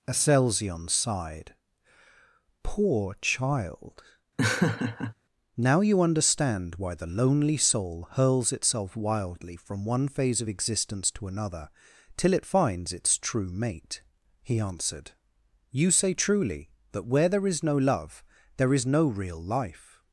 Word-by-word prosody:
Aselzion 110 Hz, -, +2 dB
sighed. 85 Hz, -10 st, -2 dB, 1.1 s
"Poor 110 Hz, -, -1 dB
child! 130 Hz, -7 st, -3 dB, 1.5 s
Now 130 Hz, +10 st, +4 dB
you 205 Hz, -3 st, +4 dB
understand 150 Hz, -, +2 dB
why 90 Hz, -2 st, -7 dB
the -, -, -11 dB
lonely 140 Hz, -, +2 dB
Soul 85 Hz, -9 st, +2 dB
hurls 130 Hz, -2 st, +2 dB
itself 100 Hz, -4 st, 0 dB
wildly 95 Hz, -6 st, -5 dB
from 100 Hz, +3 st, -10 dB
one 125 Hz, +5 st, -1 dB
phase 130 Hz, -5 st, 0 dB
of 115 Hz, -2 st, -5 dB
existence 100 Hz, -1 st, -1 dB
to 100 Hz, -, -12 dB
another 95 Hz, -6 st, -8 dB, 0.5 s
till 180 Hz, -, +2 dB
it 170 Hz, -, 0 dB
finds 90 Hz, -, 0 dB
its 85 Hz, -, +3 dB
true 100 Hz, -6 st, -4 dB
mate!" 100 Hz, -1 st, -7 dB, 0.4 s
he 115 Hz, -2 st, -2 dB
answered 95 Hz, -5 st, -5 dB, 0.6 s
"You 160 Hz, +8 st, +2 dB
say 185 Hz, +2 st, +5 dB
truly 180 Hz, -, 0 dB, 0.2 s
that -, -, -8 dB
where 145 Hz, +7 st, +4 dB
there 200 Hz, 0 st, 0 dB
is 170 Hz, -5 st, -1 dB
no 150 Hz, -2 st, +1 dB
love 135 Hz, -2 st, -1 dB, 0.3 s
there 130 Hz, 0 st, +2 dB
is 135 Hz, -3 st, +2 dB
no 150 Hz, +4 st, +3 dB
real 90 Hz, -, -7 dB
life. 115 Hz, -, -6 dB
115 Hz, 130 wpm, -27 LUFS, 95-145 Hz, 1.5 s, say